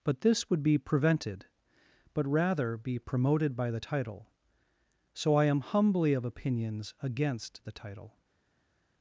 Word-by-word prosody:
But 140 Hz, -4 st, -1 dB
this 225 Hz, -1 st, +3 dB
would 175 Hz, -6 st, +1 dB
be 150 Hz, 0 st, +5 dB
prevented, 150 Hz, -, 0 dB, 0.7 s
but 150 Hz, -2 st, -1 dB
rather 145 Hz, -6 st, +1 dB
be 120 Hz, +2 st, -5 dB
promoted 135 Hz, +4 st, +1 dB
by 120 Hz, -1 st, -2 dB
the 115 Hz, -, -4 dB
title. 110 Hz, -4 st, -6 dB, 0.8 s
So 150 Hz, -1 st, +2 dB
I 150 Hz, 0 st, +6 dB
am 145 Hz, -1 st, +3 dB
humbly 180 Hz, -2 st, +3 dB
of 125 Hz, -2 st, -2 dB
opinions 115 Hz, -4 st, -5 dB
against 135 Hz, -3 st, -4 dB
the 110 Hz, -, -10 dB
title." 105 Hz, +1 st, -16 dB
135 Hz, 140 wpm, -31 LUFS, 115-150 Hz, 0.8 s, I